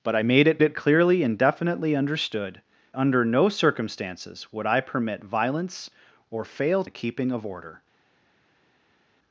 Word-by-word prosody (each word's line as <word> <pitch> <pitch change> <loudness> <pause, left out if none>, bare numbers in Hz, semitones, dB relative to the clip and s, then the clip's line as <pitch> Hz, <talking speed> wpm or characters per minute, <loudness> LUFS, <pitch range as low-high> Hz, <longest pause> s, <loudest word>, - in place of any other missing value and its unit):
But 115 -1 -1
I 110 - +2
made 130 +6 +6
it 160 -1 +3
it 155 0 +4
clearly 170 +4 +4
and 110 - 0
definitely 160 +5 +1
understood 135 - -3 0.3
under 130 -2 +2
no 125 - +3
circumstances 115 - -3
would 110 0 -8
I 110 +4 +2
permit 115 -5 -5
violence 130 - -4 0.4
or 115 -1 -6
fail 170 - -1
the - - -16
keeping 125 +2 -5
of 115 -3 -6
order. 90 -4 -13
130 Hz, 140 wpm, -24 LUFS, 110-155 Hz, 0.4 s, made